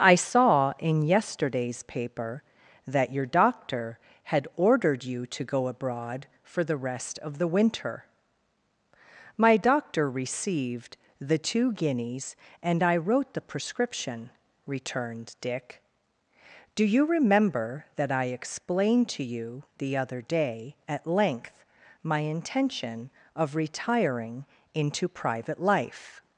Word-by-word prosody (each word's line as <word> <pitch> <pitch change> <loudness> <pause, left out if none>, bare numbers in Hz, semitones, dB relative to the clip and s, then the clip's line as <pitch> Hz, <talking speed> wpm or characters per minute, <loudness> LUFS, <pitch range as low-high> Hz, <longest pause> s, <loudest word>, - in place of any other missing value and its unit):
'I 185 -1 +12
saw 180 - +6
in 155 -1 +2
yesterday's 135 - +1
paper 120 +2 -7 0.4
that 130 -2 +1
your 135 0 -2
doctor 130 - +2 0.3
had 150 -1 0
ordered 170 - +4
you 125 -1 -6
to 140 - -6
go 130 0 -1
abroad 125 +1 -6
for 175 - -2
the 160 -2 -1
rest 130 -2 -6
of 150 -2 -10
the 175 -1 +1
winter.' 210 +6 +1 1.3
'My 225 0 +8
doctor 240 - +3
received 130 - -4 0.2
the 155 +3 +1
two 235 - +1
guineas, 130 - -3 0.3
and 170 0 +1
I 175 -1 +5
wrote 250 - +1
the - - -5
prescription,' 135 - -5 0.4
returned 120 -5 -6
Dick. 125 0 -7 0.9
'Do 215 - +4
you 245 +8 +5
remember 200 - +3
that 140 -2 0
I 130 -1 +1
explained 195 - +1
to 140 - -4
you 120 +3 -8
the 140 -1 -2
other 130 -1 -3
day 135 -2 -3
at 150 +1 -6
length 175 - 0 0.4
my 155 -1 +1
intention 155 - -3 0.2
of 160 -1 -1
retiring 140 - -1 0.3
into 155 +4 -1
private 120 +2 -4
life?' 195 0 0
145 Hz, 120 wpm, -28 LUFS, 125-185 Hz, 1.3 s, I